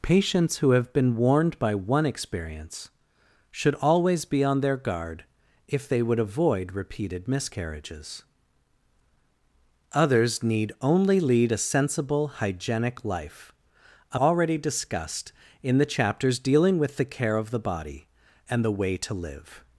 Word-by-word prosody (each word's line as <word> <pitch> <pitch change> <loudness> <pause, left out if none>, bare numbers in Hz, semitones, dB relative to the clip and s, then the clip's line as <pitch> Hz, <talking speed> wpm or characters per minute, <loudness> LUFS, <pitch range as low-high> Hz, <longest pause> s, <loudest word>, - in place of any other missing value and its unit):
Patients 180 -2 +3
who 140 -3 +4
have 125 0 +3
been 130 -5 +3
warned 140 +8 +3
by 110 -5 0
one 130 +11 +1
experience 80 - -8 0.6
should 145 -1 +1
always 170 +2 +3
be 140 -1 +1
on 140 0 +1
their 135 -1 +1
guard 85 -10 -7 0.4
if 145 0 -4
they 125 -4 +1
would 115 0 +1
avoid 105 - 0
repeated 95 -2 -8
miscarriages; 85 - -6 1.7
others 120 -6 +3
need 110 -1 -1
only 190 +8 +4
lead 120 -7 +3
a 110 - +1
sensible, 145 +4 0
hygienic 115 +2 -4
life, 85 -8 -8 0.6
a 130 - -2
already 160 +4 +3
discussed 150 -3 -4 0.3
in 130 0 +2
the 145 - +5
chapters 130 -3 0
dealing 155 +7 +4
with 145 -1 -2
the 140 - +1
care 110 -4 -2
of 110 +1 -4
the 120 - -2
body 80 -8 -8 0.4
and 120 -1 0
the 110 - +1
way 95 -2 -2
to 105 - -6
live. 75 -8 -12
125 Hz, 140 wpm, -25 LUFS, 105-145 Hz, 1.7 s, the